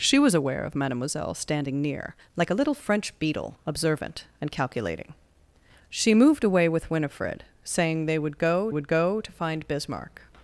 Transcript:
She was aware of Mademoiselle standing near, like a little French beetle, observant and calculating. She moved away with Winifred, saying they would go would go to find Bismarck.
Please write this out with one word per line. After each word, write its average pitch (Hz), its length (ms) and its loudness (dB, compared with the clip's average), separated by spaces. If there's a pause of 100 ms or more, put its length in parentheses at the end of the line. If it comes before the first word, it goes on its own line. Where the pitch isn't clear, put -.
She - 160 4
was 285 160 6
aware 139 300 0
of - 100 -8
Mademoiselle 139 640 -4
standing 143 440 -4
near, 147 360 -6 (200)
like 175 140 0
a 175 60 0
little 285 180 2
French - 460 -2
beetle, - 480 -4
observant 156 580 -4 (160)
and - 100 -6
calculating. 107 640 -4 (800)
She - 240 4
moved 285 280 6
away 185 240 4
with 165 220 -2
Winifred, 147 540 -4 (200)
saying 160 440 0
they 160 100 0
would 151 220 -4
go 180 320 2
would 147 220 -4
go 180 320 2
to - 100 -12
find 160 380 -6
Bismarck. 143 540 -6 (220)